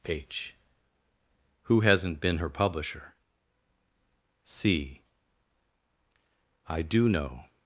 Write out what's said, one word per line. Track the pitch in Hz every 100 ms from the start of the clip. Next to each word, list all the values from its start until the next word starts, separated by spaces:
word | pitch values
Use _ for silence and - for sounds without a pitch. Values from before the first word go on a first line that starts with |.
H. | - 78 69 - - _ _ _ _ _ _ _ _ _ _ _
Who | - 113
hasn't | 107 98 92 78
been | 92 85
her | 82
publisher? | - 98 80 73 - - _ _ _ _ _ _ _ _ _ _ _ _ _
C. | - - 107 82 67 67 _ _ _ _ _ _ _ _ _ _ _ _ _ _ _ _ -
I | 82
do | 80 110 117
know. | 87 69 64 - _